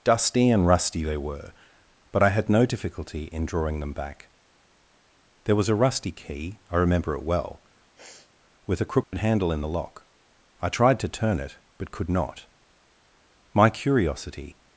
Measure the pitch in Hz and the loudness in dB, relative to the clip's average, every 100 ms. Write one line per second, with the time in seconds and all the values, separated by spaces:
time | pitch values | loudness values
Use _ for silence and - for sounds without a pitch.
0 | 120 113 - 123 123 110 87 90 - 87 | 2 2 2 4 4 6 6 4 2 -4
1 | 78 76 71 71 - - - _ _ _ | -4 -4 -6 -10 -14 -20 -20 _ _ _
2 | _ - 101 107 - 107 127 120 90 - | _ 2 4 2 2 4 4 0 -6 -8
3 | 80 78 78 78 80 87 78 76 73 71 | -10 -8 -8 -6 -4 -2 -2 -4 -6 -8
4 | 71 71 - _ _ _ _ _ _ _ | -10 -12 -20 _ _ _ _ _ _ _
5 | _ _ _ _ - 104 104 107 127 - | _ _ _ _ 0 0 2 2 2 0
6 | 95 - - 71 80 107 _ 85 87 87 | -8 -10 -14 -10 -10 -12 _ 2 4 2
7 | 82 71 76 87 - - _ _ _ _ | 0 -6 -2 -2 -4 -14 _ _ _ _
8 | - - _ _ _ _ - 92 107 - | -20 -20 _ _ _ _ -4 -4 0 -2
9 | - 92 110 107 90 78 76 82 76 - | -2 -4 0 2 0 0 -2 -6 -8 -16
10 | _ _ _ _ _ _ 87 - 120 127 | _ _ _ _ _ _ -6 2 2 2
11 | 90 - 110 87 69 - _ _ 98 - | -2 -2 -2 -2 -4 -14 _ _ -12 -6
12 | 87 90 76 - - _ _ _ _ _ | -2 -2 -2 -8 -20 _ _ _ _ _
13 | _ _ _ _ _ 107 110 - 139 135 | _ _ _ _ _ 4 4 4 0 2
14 | 82 69 - - 71 - _ | 2 -2 -10 -14 -16 -18 _